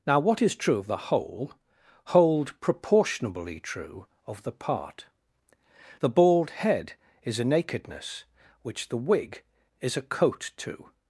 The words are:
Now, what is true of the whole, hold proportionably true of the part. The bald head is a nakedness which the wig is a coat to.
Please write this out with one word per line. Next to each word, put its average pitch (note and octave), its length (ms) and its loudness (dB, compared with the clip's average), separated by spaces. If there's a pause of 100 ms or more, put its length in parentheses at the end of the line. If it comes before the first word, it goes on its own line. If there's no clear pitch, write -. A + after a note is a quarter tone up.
Now, C#3+ 120 4
what G#3 220 2
is G#3+ 140 2
true C#3 220 2
of G2 100 -6
the G#2 100 -2
whole, G#2 560 -4 (520)
hold D#3+ 540 4
proportionably F2+ 1040 0
true - 460 -12 (200)
of G#2 160 -12
the A#2 100 -6
part. - 540 -6 (920)
The C#3 100 0
bald F3 400 6
head F3+ 440 -4 (280)
is A2+ 180 -4
a A#2+ 40 0
nakedness B2+ 800 -4 (380)
which - 260 -10
the B2+ 80 -4
wig A#2+ 460 -2 (380)
is - 160 -4
a C3+ 60 -4
coat - 560 0
to. - 320 -14 (200)